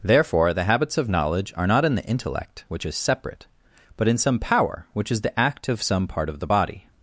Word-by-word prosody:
Therefore 85 +1 +4
the 90 - -1
habits 120 - +1
of 145 -8 0
knowledge 85 +2 -1
are 90 +1 -1
not 110 +10 +5
in 160 - +2
the 105 - -2
intellect, 120 +2 -5
which - - -7
is - - -5
separate, - - -2 0.5
but 110 - +1
in 115 +1 +4
some 120 0 +2
power - - +1
which 105 +2 -4
is 115 -3 0
the - - -3
act 140 -1 +1
of 115 -3 -1
some 95 -1 +1
part 80 -3 -4
of 75 -2 -8
the - - -7
body. 105 -1 0
105 Hz, 230 wpm, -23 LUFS, 90-120 Hz, 0.5 s, not